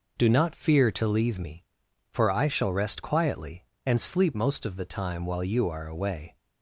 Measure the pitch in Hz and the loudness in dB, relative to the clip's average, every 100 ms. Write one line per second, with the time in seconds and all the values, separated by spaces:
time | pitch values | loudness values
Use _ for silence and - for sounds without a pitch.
0 | _ - 117 120 165 - - 147 120 - | _ 0 4 4 2 -2 2 4 4 2
1 | 110 107 117 92 82 82 _ _ _ _ | 0 2 0 -2 -8 -10 _ _ _ _
2 | _ - 107 98 143 - 107 92 104 - | _ 0 2 2 0 0 0 0 -2 -4
3 | - 156 160 92 73 87 _ _ - 117 | -2 0 0 -4 -8 -12 _ _ 0 2
4 | - 175 185 107 120 - 107 95 92 - | 2 2 0 2 -2 0 -6 -6 -6 -4
5 | 92 87 87 90 92 117 95 80 80 82 | -4 -4 -4 -2 0 0 0 -4 -8 -4
6 | 98 82 78 _ _ _ | -4 -4 -10 _ _ _